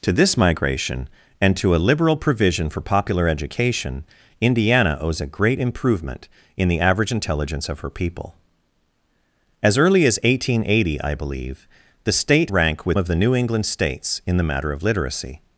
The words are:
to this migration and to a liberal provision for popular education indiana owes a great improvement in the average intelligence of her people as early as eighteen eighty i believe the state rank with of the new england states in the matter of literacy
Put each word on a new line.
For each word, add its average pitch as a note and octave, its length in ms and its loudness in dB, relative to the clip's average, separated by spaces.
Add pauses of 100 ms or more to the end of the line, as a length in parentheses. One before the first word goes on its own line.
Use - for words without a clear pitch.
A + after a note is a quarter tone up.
to G#2+ 80 0
this D3+ 240 2
migration C#2 720 0 (300)
and G2 180 4
to F#2 180 2
a E2 80 2
liberal D#3 340 2
provision G2 520 0
for F2+ 120 -8
popular F#2 480 0
education D2+ 760 -4 (360)
indiana A2+ 600 2
owes D#2+ 220 -4
a D2 60 -6
great G#2+ 320 0
improvement A2+ 680 -2 (300)
in F#2 120 2
the F2 100 2
average F#2 320 2
intelligence D2+ 580 -4
of D2 120 -8
her C#2+ 100 -8
people - 420 -8 (1300)
as G#2 160 4
early F3 300 6
as A2+ 160 2
eighteen B2 420 2
eighty F#2 380 2
i D2 100 -2
believe C2+ 540 -8 (380)
the A2 60 2
state D3+ 400 0
rank E2 380 0
with F2 140 2
of F#2 80 2
the E2+ 100 0
new A2+ 200 2
england A2+ 320 0
states - 580 -4
in F2+ 120 2
the E2 120 2
matter C#2+ 220 -4
of C#2 100 -8
literacy D2 600 -4 (140)